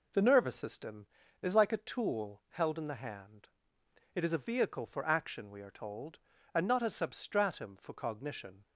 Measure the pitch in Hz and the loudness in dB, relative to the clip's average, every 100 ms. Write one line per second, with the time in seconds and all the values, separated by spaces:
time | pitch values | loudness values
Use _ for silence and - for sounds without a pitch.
0 | _ - 208 269 139 - 120 - 120 107 | _ 4 8 6 6 -4 -6 -6 -10 -10
1 | 104 _ _ _ 180 208 208 220 - - | -16 _ _ _ 2 4 4 2 -4 -2
2 | 208 113 104 101 _ - 160 151 151 131 | 0 0 -4 -10 _ -2 -2 0 -6 -6
3 | 123 101 98 107 _ _ _ _ _ _ | -8 -10 -16 -20 _ _ _ _ _ _
4 | _ - 165 160 170 240 214 - 117 147 | _ -2 0 0 0 0 0 0 -6 -4
5 | 156 156 - - 104 101 101 - 107 104 | 2 0 0 -10 -10 -10 -12 -8 -8 -6
6 | 151 - _ _ _ 165 185 247 233 - | -10 -14 _ _ _ 0 2 2 2 0
7 | 156 - - 202 202 - 104 98 - - | -4 -4 -2 2 2 0 -10 -10 -14 -6
8 | 123 107 143 123 98 92 _ | -4 -4 -8 -8 -12 -18 _